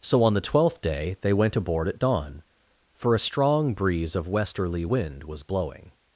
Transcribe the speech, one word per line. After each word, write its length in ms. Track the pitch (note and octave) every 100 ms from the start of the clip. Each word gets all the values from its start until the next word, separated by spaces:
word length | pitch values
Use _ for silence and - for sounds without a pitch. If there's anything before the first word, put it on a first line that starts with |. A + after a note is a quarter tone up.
So 200 | - C3
on 100 | A2+
the 80 | G2+
twelfth 400 | - D3 E3 -
day 340 | - C#2+ D#2+ F#2+
they 100 | G2+
went 240 | G2+ G#2+
aboard 320 | G#2+ F2+ D#2+ E2+
at 120 | -
dawn, 420 | B2+ G2 D2 D2 _ _ _ _ _
for 220 | _ A#2+
a 60 | A2+
strong 560 | - - C#3 D3+ D3+
breeze 420 | G2+ G2 E2+ E2 F#2
of 140 | E2
westerly 560 | G#2 G2+ - F2+ E2+
wind 400 | E2+ B2+ E2 C#2
was 180 | D2+ D2+
blowing. 500 | - F#2+ E2 - F#2 _ _